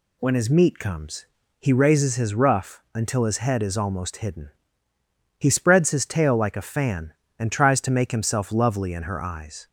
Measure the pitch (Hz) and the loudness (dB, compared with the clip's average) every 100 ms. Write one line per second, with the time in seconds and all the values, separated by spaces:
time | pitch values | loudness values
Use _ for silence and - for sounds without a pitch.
0 | _ _ 127 127 110 160 175 - 107 82 | _ _ -2 0 2 4 4 2 -8 -8
1 | 80 - - _ _ _ 143 127 143 151 | -10 -14 -18 _ _ _ 0 4 4 4
2 | 139 123 110 104 139 101 - - _ 113 | 2 -2 -4 2 2 2 -4 -20 _ -6
3 | 113 127 113 98 131 123 104 104 101 95 | -4 0 -2 -2 -2 -2 -2 -2 -4 -4
4 | 90 - 107 80 71 _ _ _ _ _ | -8 -8 -10 -8 -16 _ _ _ _ _
5 | _ _ _ _ 143 - 175 185 156 143 | _ _ _ _ 0 2 4 4 4 -4
6 | - 160 151 117 104 104 - 147 135 90 | -4 0 2 2 0 -4 -6 -4 -2 -4
7 | 80 _ _ _ 113 - 139 135 - 127 | -8 _ _ _ -6 2 4 4 0 0
8 | 127 113 - 110 98 110 120 104 92 85 | 0 -2 -2 -4 -2 0 2 0 -4 -6
9 | 80 87 90 80 78 - - | -6 -6 -8 -10 -12 -18 -20